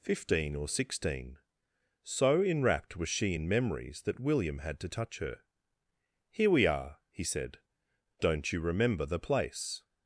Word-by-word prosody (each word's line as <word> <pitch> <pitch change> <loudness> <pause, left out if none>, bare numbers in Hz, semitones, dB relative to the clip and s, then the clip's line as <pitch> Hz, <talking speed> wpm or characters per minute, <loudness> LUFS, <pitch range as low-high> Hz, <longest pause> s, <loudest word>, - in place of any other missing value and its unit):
Fifteen 75 -2 0
or 75 0 -5
sixteen. 65 -2 -2 0.7
So 140 +6 +4
enwrapped 155 - +2
was 85 -2 -4
she 100 -7 +1
in 80 0 -3
memories 115 +2 -1
that - - -3
William 130 - +1
had 75 -1 -7
to 90 - -6
touch 115 +6 -6
her. 475 +1 -6 0.9
"Here 215 -2 +4
we - - +7
are," 70 0 -1
he - - -8
said; - - -3 0.6
"don't 75 0 +1
you 85 - -1
remember 95 +4 +1
the - - -2
place?" - - -2
90 Hz, 150 wpm, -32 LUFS, 75-125 Hz, 0.9 s, we